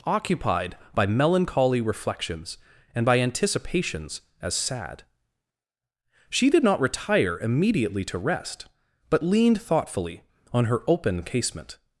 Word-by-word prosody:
Occupied 140 Hz, -, -1 dB, 0.2 s
by 110 Hz, -, +3 dB
melancholy 135 Hz, -, +2 dB
reflections 100 Hz, -6 st, -5 dB, 0.4 s
and 120 Hz, -1 st, 0 dB
by 125 Hz, -1 st, +6 dB
anticipations 125 Hz, -, -2 dB, 0.2 s
as -, -, -3 dB
sad, -, -, -3 dB, 1.3 s
she 260 Hz, +3 st, +4 dB
did 340 Hz, +3 st, +5 dB
not 200 Hz, -4 st, +4 dB
retire 130 Hz, -, +1 dB
immediately 115 Hz, -, 0 dB
to 95 Hz, -, -6 dB
rest, -, -, -4 dB, 0.4 s
but -, -, +3 dB
leaned 215 Hz, +5 st, +4 dB
thoughtfully 95 Hz, -, -3 dB, 0.3 s
on 120 Hz, 0 st, +3 dB
her 120 Hz, 0 st, 0 dB
open 165 Hz, -, +1 dB
casement. 120 Hz, +5 st, -4 dB
125 Hz, 115 wpm, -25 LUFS, -, 1.3 s, by